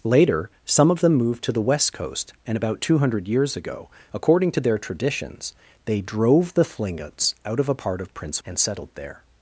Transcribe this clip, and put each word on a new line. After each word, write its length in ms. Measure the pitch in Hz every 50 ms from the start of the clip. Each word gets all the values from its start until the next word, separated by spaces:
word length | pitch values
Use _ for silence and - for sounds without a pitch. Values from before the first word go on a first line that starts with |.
| -
Later 460 | 113 120 139 175 151 90 78 85 - _ _ _
some 240 | - - - 147 165
of 120 | 180 170
them 120 | 175 165 160
moved 300 | 131 117 117 120 - -
to 80 | -
the 100 | 113 117
west 320 | 104 117 143 151 - - -
coast 400 | - 85 - - - - - - _ _
and 100 | - 110
about 240 | 107 113 110 104 -
two 160 | - - 165
hundred 300 | 147 143 131 110 104 87
years 280 | 98 113 131 143 139 -
ago, 340 | - 76 71 65 - - _ _ - - _ -
according 360 | 104 - - 165 180 185 175 -
to 80 | 151
their 180 | 123 120 110 107
traditions, 760 | - - 98 82 - 143 - - - 67 - - - - _ _ _ _ _ _ _
they 160 | - 107 101
drove 540 | 95 98 107 107 113 120 139 165 180 170 -
the 100 | 175 160
Thlingets 680 | - - - 110 95 87 78 73 - _ - - - - _ _
out 140 | 101 113 127
of 100 | 135 139
a 60 | 135
part 260 | 131 - 101 92 90
of 140 | 92 - _
Prince 260 | - - 78 76 - _
and 120 | 95 87 -
settled 320 | - 110 101 - 71 67 _
there. 300 | 73 71 71 69 - _ _ _ _